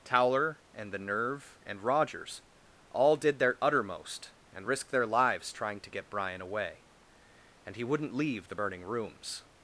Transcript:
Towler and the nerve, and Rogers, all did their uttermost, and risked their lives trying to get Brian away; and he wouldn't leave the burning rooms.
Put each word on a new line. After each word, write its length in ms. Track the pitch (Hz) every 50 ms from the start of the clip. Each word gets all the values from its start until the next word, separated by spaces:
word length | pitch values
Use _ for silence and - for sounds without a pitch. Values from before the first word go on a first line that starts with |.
| _
Towler 580 | - 127 123 127 127 131 135 151 160 151 - - - -
and 180 | 113 107 101
the 80 | 95 98
nerve, 600 | 98 101 101 107 117 123 139 143 - - - - -
and 200 | - 101 98 98
Rogers, 580 | 120 135 151 151 - - 82 82 - - - - _ - - - - - - - -
all 280 | - - 131 151 156
did 220 | 139 151 151 139 127
their 180 | 139 123 - -
uttermost, 720 | - 147 151 135 104 98 87 78 - - - - - - - _ _ -
and 180 | - 92 95
risked 240 | 110 135 135 - -
their 160 | - 127 120
lives 440 | 110 110 120 131 123 101 87 - -
trying 300 | - - 117 107 104 101
to 100 | - -
get 180 | 101 98 90 -
Brian 320 | - 104 95 92 92 92
away; 440 | 92 92 101 107 98 85 78 - - - - - - - - - - - - - - - - - -
and 100 | - 95
he 80 | 110
wouldn't 300 | 120 117 147 151 151 120
leave 340 | 107 131 151 151 123 101 87
the 80 | -
burning 300 | - 104 104 98 92 90
rooms. 640 | 90 92 117 120 107 87 - - - - - - - - - _